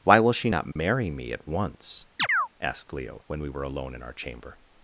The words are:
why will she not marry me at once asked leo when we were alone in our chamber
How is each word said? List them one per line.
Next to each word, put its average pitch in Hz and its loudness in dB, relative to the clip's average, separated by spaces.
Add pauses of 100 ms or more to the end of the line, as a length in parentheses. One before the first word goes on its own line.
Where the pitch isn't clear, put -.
why 101 10
will 117 6
she 117 0
not 95 2
marry 90 0
me 62 -6
at - -10
once - -4 (560)
asked - -4
leo 64 -8
when 76 -4
we 73 -4
were 69 -6
alone 67 -6
in 60 -12
our 60 -12
chamber 62 -12 (280)